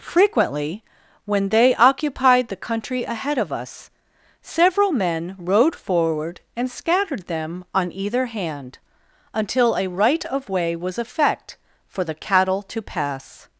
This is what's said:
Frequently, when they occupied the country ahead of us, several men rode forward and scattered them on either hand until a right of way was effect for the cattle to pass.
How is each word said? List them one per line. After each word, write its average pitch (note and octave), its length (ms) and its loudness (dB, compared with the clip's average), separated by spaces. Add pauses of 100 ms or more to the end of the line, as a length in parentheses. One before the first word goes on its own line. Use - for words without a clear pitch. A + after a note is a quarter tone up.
Frequently, F3 800 0 (420)
when G3 240 0
they A#3 260 4
occupied B3+ 720 4
the G3+ 80 -6
country A#3 480 -6
ahead A#3 340 -4
of F3+ 140 -2
us, B2+ 400 -10 (500)
several F#4 500 2
men F3+ 480 -2
rode G3+ 380 2
forward E3 640 -2 (160)
and B3 140 -4
scattered E4 580 -2
them E3 460 -6
on F3+ 180 0
either G#3+ 360 -2
hand D#3 500 -6 (560)
until A#3 420 2
a F#3+ 120 0
right G#3+ 380 2
of C4+ 240 -4
way E3+ 260 0
was F3 220 -4
effect - 580 -2 (340)
for F#3 140 -4
the D#3+ 100 -4
cattle F#3+ 480 0
to G#3+ 200 -8
pass. - 680 -8 (120)